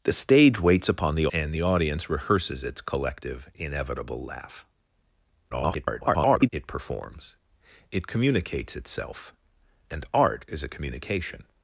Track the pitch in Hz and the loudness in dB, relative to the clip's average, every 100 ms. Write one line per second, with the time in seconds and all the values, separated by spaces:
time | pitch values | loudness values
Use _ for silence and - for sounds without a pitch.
0 | - - - 135 147 107 87 92 - - | 4 2 6 8 8 6 4 6 4 2
1 | 78 78 76 82 76 80 87 90 78 76 | 0 2 0 0 -4 -2 2 2 2 -2
2 | - 76 - 98 - 62 58 - - 67 | -2 -4 2 0 2 -6 -8 -8 -6 -4
3 | 67 - 65 64 - - 78 71 67 64 | -4 -6 -10 -10 -14 -12 -8 -6 -6 -6
4 | 62 60 65 62 - - - _ _ _ | -8 -10 -8 -12 -14 -18 -20 _ _ _
5 | _ _ _ _ _ 62 73 76 - - | _ _ _ _ _ -4 -2 -2 -4 -2
6 | - - 127 127 127 - - - - 55 | 0 2 4 4 2 0 -8 -12 -8 -10
7 | 50 - - _ _ _ _ - _ 98 | -10 -16 -20 _ _ _ _ -20 _ -6
8 | - 113 135 117 - 69 - - - - | -4 0 2 2 -2 -6 -6 -6 -4 -4
9 | - - - _ _ _ _ _ _ 78 | -4 -12 -18 _ _ _ _ _ _ -12
10 | - 127 131 - - 78 62 - 71 60 | 0 4 4 2 -8 -8 -8 -6 -8 -8
11 | - 104 - - - _ | -4 -4 -4 -12 -20 _